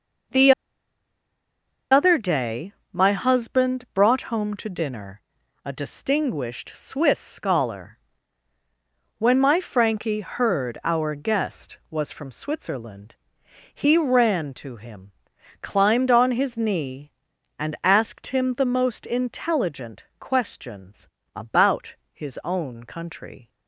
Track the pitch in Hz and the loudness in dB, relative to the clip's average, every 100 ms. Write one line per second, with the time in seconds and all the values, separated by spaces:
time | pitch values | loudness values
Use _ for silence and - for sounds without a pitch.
0 | _ _ _ 262 269 - _ _ _ _ | _ _ _ 4 6 4 _ _ _ _
1 | _ _ _ _ _ _ _ _ _ 277 | _ _ _ _ _ _ _ _ _ 4
2 | 359 320 185 147 120 113 190 _ _ 175 | 4 2 2 0 -2 -4 -8 _ _ 2
3 | 190 196 254 254 233 254 254 254 - - | 2 4 2 2 2 0 0 -2 -4 4
4 | 208 254 - 226 208 208 214 180 147 117 | 4 4 0 -4 -2 -4 -6 -4 -4 -4
5 | 98 98 _ _ _ _ 143 135 139 - | -10 -14 _ _ _ _ -10 -6 -8 -6
6 | - 294 302 156 120 120 - - - 269 | 0 0 0 -2 -4 -6 -12 -14 -8 0
7 | 320 - - - 202 170 123 101 87 - | 2 2 -4 -6 0 2 2 -4 -12 -20
8 | _ _ _ _ _ _ _ _ _ _ | _ _ _ _ _ _ _ _ _ _
9 | _ _ 226 254 269 339 - 254 226 214 | _ _ 2 4 4 2 0 2 2 0
10 | 226 214 190 - 240 165 127 113 - 165 | -2 -4 -6 -2 0 0 -2 -4 -2 0
11 | 156 147 147 208 123 - - - _ 156 | -2 -4 -2 -2 -2 -8 -16 -20 _ -4
12 | 147 - 139 - - 311 - 135 110 101 | -4 -6 -12 -8 -6 -6 -4 -8 -8 -14
13 | 104 - _ _ _ - - - 285 320 | -18 -20 _ _ _ -20 -20 -2 2 2
14 | 285 247 233 185 147 131 139 113 117 104 | 4 4 4 2 -4 -8 -12 -12 -12 -14
15 | 98 _ _ _ - _ - 202 202 240 | -16 _ _ _ -20 _ -4 2 4 4
16 | 254 240 254 240 269 226 220 185 135 131 | 4 4 4 2 -2 -2 0 0 -2 -8
17 | 147 _ _ _ _ - 156 - 180 202 | -14 _ _ _ _ -6 -6 0 4 4
18 | 226 - - 269 254 247 254 247 254 - | 4 -8 -4 0 0 0 0 2 0 -2
19 | - 247 254 - - 320 185 143 117 110 | -4 -2 -2 -4 -2 0 0 -4 -10 -12
20 | _ _ - 262 220 - 131 101 95 - | _ _ -2 -2 -2 -10 -10 -12 -14 -18
21 | - _ _ - 113 170 202 - - - | -20 _ _ -12 0 4 4 2 -4 -20
22 | _ _ 147 - - 185 143 117 120 165 | _ _ -8 -6 -4 -4 -4 -8 -12 -10
23 | 170 - 95 - 120 _ | -10 -10 -14 -16 -20 _